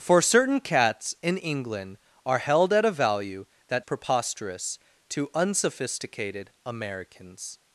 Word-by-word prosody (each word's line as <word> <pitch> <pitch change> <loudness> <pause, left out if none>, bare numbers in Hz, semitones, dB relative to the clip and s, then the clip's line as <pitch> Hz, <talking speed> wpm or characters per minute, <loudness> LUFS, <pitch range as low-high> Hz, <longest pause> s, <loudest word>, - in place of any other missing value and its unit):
For 175 0 +7
certain 250 +10 +5
cats - - +2
in 175 +2 0
England 115 - -6 0.3
are 130 -1 +2
held 160 - +4
at 215 +1 +5
a - - +6
value 100 - -1 0.2
that - - -2
preposterous 90 -1 -3 0.3
to 145 -1 -4
unsophisticated 155 - -2 0.2
Americans. 95 -5 -10
135 Hz, 115 wpm, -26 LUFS, -, 0.3 s, For